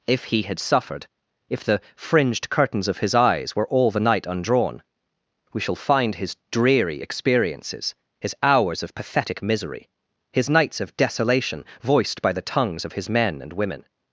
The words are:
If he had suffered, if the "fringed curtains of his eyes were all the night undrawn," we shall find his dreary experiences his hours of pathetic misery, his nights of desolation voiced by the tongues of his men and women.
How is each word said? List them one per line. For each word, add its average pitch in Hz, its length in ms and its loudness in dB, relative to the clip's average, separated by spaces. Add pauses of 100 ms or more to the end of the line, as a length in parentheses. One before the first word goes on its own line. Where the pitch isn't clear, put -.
If 127 180 0
he 110 180 0
had 95 160 -6
suffered, - 480 -2 (420)
if - 140 -4
the 107 180 2 (140)
"fringed 135 540 2
curtains 113 380 0
of 95 120 -2
his 101 140 0
eyes 104 420 2
were 107 120 0
all 127 240 2
the 101 80 -2
night 107 260 2
undrawn," 90 560 -2 (720)
we 107 80 -4
shall 95 140 -2
find 127 400 2
his - 220 -8 (140)
dreary 113 520 2
experiences - 920 -2 (240)
his - 240 -6
hours 117 400 2
of - 120 -10
pathetic - 460 -4
misery, 98 480 -4 (440)
his 127 160 2
nights 156 320 2
of 98 160 -6
desolation 120 680 0 (160)
voiced 123 400 2
by 95 120 2
the 90 80 -2
tongues 104 440 -2
of 85 80 -10
his 98 160 -6
men 104 320 0
and 73 120 -12
women. 90 320 -4 (280)